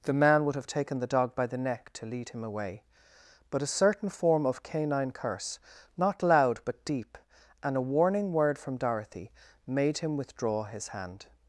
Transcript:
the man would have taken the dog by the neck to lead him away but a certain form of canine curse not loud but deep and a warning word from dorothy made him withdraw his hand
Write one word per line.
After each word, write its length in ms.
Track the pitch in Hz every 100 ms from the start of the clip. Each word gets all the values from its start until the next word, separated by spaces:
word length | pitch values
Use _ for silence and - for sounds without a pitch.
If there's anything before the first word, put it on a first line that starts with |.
the 100 | -
man 320 | 139 147 151
would 100 | 147
have 120 | 139 -
taken 320 | 147 143 135
the 80 | 123
dog 300 | 131 127 -
by 100 | 120
the 120 | 127
neck 340 | 131 117 -
to 120 | - 110
lead 240 | 123 117
him 140 | 117
away 400 | 113 104 101 104 _ _ _ - - _ _
but 120 | 139
a 60 | 139
certain 420 | - 196 208 196
form 360 | - 170 160 135
of 180 | 127
canine 480 | - 156 151 139 135
curse 480 | - 120 107 - - - - - -
not 260 | 190 196
loud 380 | 175 156 131 113 -
but 200 | - -
deep 320 | 139 107 - _ _ _ _
and 120 | 143 135
a 60 |
warning 500 | 127 143 180 202 202
word 260 | 160 151 139
from 200 | - 127
dorothy 540 | 123 113 107 - 95 _ - _ -
made 320 | 135 143 151
him 160 | 160 147
withdraw 460 | 127 - 117 107
his 260 | 104 104 -
hand 380 | 104 90 95 - _